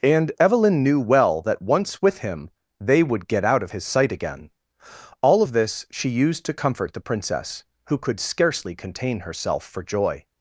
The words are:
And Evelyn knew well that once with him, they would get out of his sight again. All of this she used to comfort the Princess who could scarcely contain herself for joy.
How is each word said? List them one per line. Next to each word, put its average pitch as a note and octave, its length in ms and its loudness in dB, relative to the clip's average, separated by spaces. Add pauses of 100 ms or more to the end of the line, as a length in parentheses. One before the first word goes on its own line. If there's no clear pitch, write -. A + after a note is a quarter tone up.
And D#3 360 4
Evelyn G3+ 420 4
knew C#3+ 180 4
well A2 440 4
that - 180 -2
once D3 400 -2
with F#3+ 180 2
him, E2+ 300 -8 (300)
they C3+ 240 4
would A2+ 240 -2
get G2+ 180 0
out B2 160 2
of F2+ 120 -10
his F#2+ 120 -8
sight C3 300 0
again. D2+ 360 -8 (720)
All F#3 220 4
of D#3 120 0
this A2+ 360 -2
she - 200 -6
used C3+ 360 -2
to D3+ 80 -4
comfort A2+ 400 -4
the - 80 -10
Princess - 640 -6 (200)
who D3 120 -2
could A#2+ 220 -4
scarcely - 560 -4
contain G#2+ 460 -6
herself E2 440 -6
for - 180 -10
joy. F2 420 -4 (160)